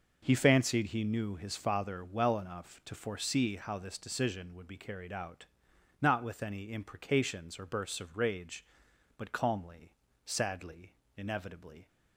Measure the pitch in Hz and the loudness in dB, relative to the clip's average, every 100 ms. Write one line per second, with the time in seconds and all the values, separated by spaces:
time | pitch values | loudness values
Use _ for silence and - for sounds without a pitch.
0 | _ _ - 127 139 131 123 117 107 113 | _ _ 4 8 10 8 6 2 2 0
1 | 107 113 107 90 101 - 113 101 101 90 | 0 0 0 -4 -6 -4 0 0 -2 -6
2 | 90 104 120 110 92 87 - - - - | -6 2 4 4 -2 -10 -12 -18 -14 -8
3 | 113 101 - 139 120 98 - 101 95 - | -6 -4 0 2 2 0 -6 -6 -6 -10
4 | - - 127 95 87 87 87 95 - 98 | -8 0 0 -2 -10 -12 -12 -12 -10 -10
5 | 90 98 85 85 - _ _ _ _ _ | -6 -6 -8 -12 -20 _ _ _ _ _
6 | 143 123 120 - 107 101 101 113 101 - | 4 6 2 -6 -6 -6 -6 -8 -8 -14
7 | - 139 123 95 85 - 95 110 95 - | 2 4 4 -4 -10 -12 -4 -4 -2 -6
8 | 87 90 117 92 85 - _ _ _ _ | -8 0 0 0 -8 -14 _ _ _ _
9 | _ - 104 - 123 104 85 85 73 _ | _ -12 -8 0 0 0 -4 -16 -20 _
10 | _ _ - - 107 92 87 80 95 _ | _ _ -8 0 0 -2 -10 -14 -20 _
11 | _ - 101 107 92 85 82 78 92 _ | _ -8 -4 -4 -4 -14 -16 -18 -20 _
12 | _ | _